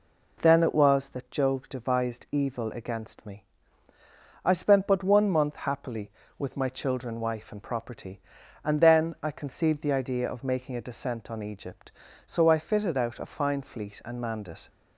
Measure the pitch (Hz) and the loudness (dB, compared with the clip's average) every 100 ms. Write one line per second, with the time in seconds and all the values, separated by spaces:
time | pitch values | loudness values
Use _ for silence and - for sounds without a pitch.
0 | _ _ _ _ 165 165 165 151 143 139 | _ _ _ _ 4 6 4 4 4 4
1 | - 127 - - 135 135 - 131 123 127 | 0 -10 -6 0 0 0 -6 -8 -2 0
2 | 123 120 - 147 139 131 113 - 110 113 | 0 -6 -4 -2 -2 -2 -6 -6 -6 -6
3 | 110 - 107 101 _ _ _ _ _ _ | -6 -10 -12 -14 _ _ _ _ _ _
4 | - - - - - 185 - 202 196 190 | -20 -20 -20 -4 2 2 6 4 6 0
5 | 185 202 208 165 147 - - 139 - 110 | 4 4 4 2 0 -2 -6 -4 -6 -8
6 | 104 _ _ _ 139 139 131 - 135 127 | -8 _ _ _ -6 -2 -4 -2 -2 -4
7 | 123 113 113 110 - 104 - 117 - 120 | -4 -4 -4 -6 -10 -14 -6 -6 -6 -12
8 | 95 98 _ - - - 156 151 160 160 | -10 -14 _ -20 -20 -8 -2 4 6 6
9 | 165 - 156 - 139 - 160 151 147 135 | 2 -4 -8 -6 -8 0 0 0 0 -2
10 | 131 123 123 123 131 127 - 123 123 - | -2 -2 -4 -4 -4 -4 -4 -8 -6 -6
11 | 131 117 - 110 107 104 92 - - _ | -4 -6 -8 -8 -6 -8 -12 -14 -20 _
12 | - - - - 165 160 - 208 208 135 | -20 -20 -8 2 4 4 2 -2 0 -2
13 | 120 - - - 143 143 135 - 107 - | -2 -4 -12 -4 -2 -2 -6 -10 -10 -10
14 | - 123 117 110 98 80 - _ _ | -10 -6 -4 -6 -8 -10 -14 _ _